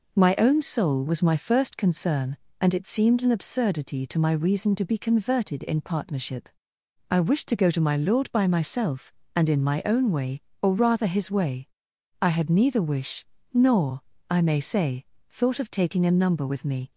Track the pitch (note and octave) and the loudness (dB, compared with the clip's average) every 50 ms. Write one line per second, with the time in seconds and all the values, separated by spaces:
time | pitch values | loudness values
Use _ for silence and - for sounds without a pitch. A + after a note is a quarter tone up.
0 | _ _ _ G3 F#3 F3+ - - A3 B3+ D4 D#4 C#4+ - - A#3+ G3 D#3 C#3 C3 | _ _ _ 4 4 4 4 4 2 4 4 2 0 0 0 0 0 0 0 0
1 | C3+ D3 E3 - F3+ E3 D#3+ D3+ - - A#3 C4 C4+ - - - - F3+ E3 - | 0 -2 -2 0 2 0 0 0 -2 0 0 0 0 -2 -4 -2 -2 0 0 0
2 | - F3+ D3+ C#3 C3 C3 C#3+ _ - - _ _ F3+ F3+ F#3 - - - - - | -2 -2 -2 -2 -2 -4 -8 _ -14 -20 _ _ 0 0 0 0 -4 -2 0 2
3 | G#3+ A3+ A#3+ B3 B3 B3 A#3+ G3 - - - B3+ A#3+ G#3 E3+ D#3+ C3+ - C#3+ C3 | 2 2 2 2 2 0 0 0 -2 -4 -2 0 0 0 -2 -2 -6 -6 -6 -6
4 | C3+ - - D#3+ D#3+ D#3+ D#3+ D3+ D#3 F3+ G3+ F#3+ - G#3 G3+ - G3 - A3+ G#3 | -6 -2 -2 0 0 2 0 0 0 0 0 0 0 -2 0 -2 -2 -2 -2 -4
5 | - A3+ A3+ A3 G3 - C4 B3+ G#3+ - D3 C3+ - - D#3 D#3 - - E3 D3+ | 0 0 0 0 0 0 -2 -2 -2 -4 -6 -8 -4 -4 -4 -4 -2 -2 -4 -4
6 | - - D3+ C3 - - C3 B2 _ - _ _ _ _ _ _ _ _ _ _ | -4 -4 -6 -6 -6 -6 -8 -8 _ -14 _ _ _ _ _ _ _ _ _ _
7 | _ _ - F3+ E3 F3 C#4 D4 - - A#3+ - G3 F3 D#3+ E3+ D#3 D3+ D3 D3 | _ _ 0 0 2 2 0 -2 0 -4 0 2 2 2 2 2 0 0 0 0
8 | D3 E3+ A3+ C4 C4+ - - A3 G3 F#3 F3 E3+ D#3+ - - B3 A#3 E3+ C3 C3+ | 0 0 0 0 -2 -2 -2 0 0 2 2 0 0 -2 -2 -2 -2 -2 -4 -6
9 | - - _ - - _ _ F3 E3 D3+ D3+ C#3+ C#3 C#3 C#3+ D3+ - G3+ A3 B3+ | -10 -20 _ -20 -20 _ _ 0 2 2 2 2 2 0 -2 -2 -2 0 0 0
10 | C4 A3+ E3+ C#3+ C3 B2+ C3 D3 _ _ - _ - G3 F#3+ G3 A#3+ A#3 A#3 A3 | 0 0 0 -2 -2 -4 -6 -8 _ _ -10 _ -2 0 2 2 2 2 2 0
11 | - F#3 E3+ G3+ F#3+ - G3 G3+ F3+ C#3+ B2+ B2+ C3 _ _ _ _ _ _ _ | 0 -2 -2 -2 -4 -2 -2 -2 -2 -2 -4 -6 -10 _ _ _ _ _ _ _
12 | _ _ _ _ - F3+ D#3+ E3 D#3+ D3 E3 F#3 A#3+ C#4 - A#3 E3+ D3+ D3 C3+ | _ _ _ _ -2 0 0 0 0 2 2 2 2 2 2 0 -2 0 -2 -4
13 | C3 - - - - _ - - _ _ - B3 B3+ C4 B3 G3+ D3+ C3 B2+ C#3 | -4 -6 -10 -10 -12 _ -20 -20 _ _ 0 2 4 4 4 2 2 0 -4 -8
14 | _ - - - _ _ F3 F3+ E3+ E3 D3+ D3 C#3 - - G#3 E3+ C#3 B2+ C3 | _ -18 -20 -20 _ _ 0 2 2 2 2 0 0 0 0 0 0 0 -2 -6
15 | - _ - - _ _ - - A#3+ B3+ B3 - B3 - - G3 F3+ D#3+ - F#3 | -10 _ -20 -20 _ _ -4 -2 -2 0 0 -2 -6 -6 -2 -2 -2 0 2 0
16 | F3 F3 F3 F3+ F#3 F#3 F3 D3+ C#3 C3 C#3 C#3 - C#3+ C3+ C3 B2+ - _ | 2 2 4 2 2 2 0 0 -2 -4 -4 -4 -4 -4 -4 -4 -6 -8 _